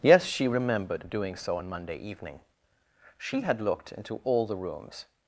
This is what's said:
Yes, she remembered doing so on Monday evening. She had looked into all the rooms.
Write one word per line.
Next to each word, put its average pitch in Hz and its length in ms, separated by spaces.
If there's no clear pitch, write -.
Yes, 175 240
she - 220
remembered 110 640
doing 95 240
so 90 220
on 87 120
Monday 87 300
evening. 82 420
She - 240
had 151 180
looked 104 320
into - 320
all 120 240
the 104 80
rooms. 87 500